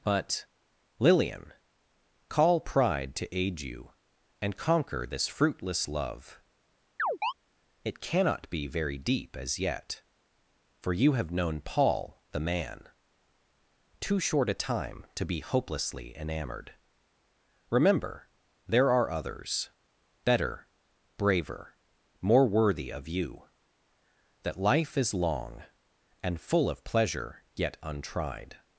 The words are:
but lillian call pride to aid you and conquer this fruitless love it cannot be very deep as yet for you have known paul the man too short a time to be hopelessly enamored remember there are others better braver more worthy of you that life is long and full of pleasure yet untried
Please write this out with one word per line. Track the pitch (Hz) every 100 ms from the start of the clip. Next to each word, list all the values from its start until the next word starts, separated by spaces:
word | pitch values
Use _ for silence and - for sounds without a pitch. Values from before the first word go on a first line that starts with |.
but | - 101 - - - _ _ _ _ _
lillian | 127 180 78 50 50 - _ _ _ _ _ _ _
call | - 165 170
pride | - 139 117 71 69 -
to | - 92
aid | 95 82
you | 69 60 62 _ _ _ _ _
and | 101 -
conquer | - 165 - 64
this | 60 69 -
fruitless | - 156 - 92 87 -
love | 73 64 57 - - _ _ _ _ _ - - 523 932 1077 _ _ _ _
it | 113 -
cannot | - 170 180 85 -
be | 80 71
very | 80 76 71
deep | 69 131 - 65
as | 67 -
yet | 90 67 - - _ _ _ _ _ _ _ _
for | 92
you | 90 143
have | 131 82
known | 87 87 78
paul | - - 131 57 50 - _
the | -
man | 80 87 62 52 - _ _ _ _ _ _ _ _ _ _ _
too | - 202
short | - 147 107
a |
time | 98 - 240 147 - -
to | -
be | 85 82
hopelessly | - 127 - 76 - 65 60 55
enamored | 78 80 67 55 - - _ _ _ _ _ _ _ _ _
remember | 120 175 202 - - - _ _ _ -
there | 117 135
are | 123 107
others | 80 69 52 - - - _ _ _ _ _
better | - - 67 55 _ _ _ _ _ -
braver | 101 92 78 50 - _ _ _ _ _
more | 95 120 127
worthy | 104 110 76 64
of | 62 76
you | 87 71 - - _ _ _ _ _ _ _ _ _
that | - 82
life | 101 139 160 147
is | 123
long | 95 85 67 57 57 - _ _ _ _ _
and | 92 85
full | - 170 110
of | 71
pleasure | - 113 107 67 57 - _
yet | - 80 -
untried | 80 73 - 90 76 57 52 - _